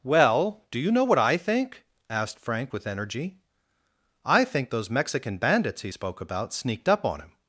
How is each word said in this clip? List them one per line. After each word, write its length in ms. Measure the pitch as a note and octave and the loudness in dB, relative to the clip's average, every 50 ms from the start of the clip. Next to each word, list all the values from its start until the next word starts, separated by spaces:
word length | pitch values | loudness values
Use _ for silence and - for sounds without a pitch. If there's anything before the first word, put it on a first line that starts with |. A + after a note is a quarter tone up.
| - | 0
"Well, 600 | B2+ D3+ E3 D3 A#2 A2 B2+ F3+ G#3+ G#3 - _ _ | 4 6 6 6 6 6 2 0 0 -4 -10 _ _
do 80 | - A#2+ | -6 -2
you 120 | C#3+ G3 | 0 2
know 120 | A3+ B3 C4+ | 2 2 4
what 160 | B3 G3+ C3 | 4 4 4
I 180 | A2 A#2 D3+ | 4 4 2
think?" 480 | F3 - G#3 G#3+ B3 C4 B3+ - - _ _ _ _ _ _ | 0 0 -2 -2 -2 -2 -4 -8 -20 _ _ _ _ _ _
asked 300 | A2+ A2 A2 G#2+ - _ | -4 -4 -4 -4 -8 _
Frank 340 | _ - A2+ A2+ C3 C3+ | _ -4 -4 -4 -4 -6
with 160 | - G2+ - | -8 -8 -6
energy. 540 | G#2+ G2+ G2 G#2 G#2 G#2 A#2+ D#3+ F#3+ F#3 _ _ _ _ _ _ _ _ _ _ _ _ _ _ _ _ _ _ | -6 -6 -6 -6 -6 -6 -8 -8 -8 -10 _ _ _ _ _ _ _ _ _ _ _ _ _ _ _ _ _ _
"I 220 | - D#3+ A#3 C4 | 2 4 4 4
think 240 | B3+ - D3 B2+ - | 2 0 -4 -2 -2
those 200 | - A2+ G#2+ G2 | -4 -4 -2 -2
Mexican 460 | A2+ C3+ D3+ - - G#2+ - A2 G2 | -2 -2 -2 -2 -4 -4 -4 -4 -4
bandits 460 | F2+ A2+ B2+ F#3 A#3+ G#3+ A2+ - - | 0 2 2 2 2 0 -2 -6 -6
he 100 | - G2 | -10 -10
spoke 320 | F#2 - - F#2+ F2+ - | -10 -6 -8 -8 -8 -8
about 320 | F#2 - F#2 F#2 A2+ - - | -10 -6 -6 -6 -6 -6 -8
sneaked 340 | - - B2+ A2 - _ | -6 -4 -4 -4 -2 _
up 200 | - G3+ G3+ - | 2 2 2 0
on 160 | A2 D#2 C#2+ | -4 -4 -6
him." 100 | - - _ _ _ | -12 -18 _ _ _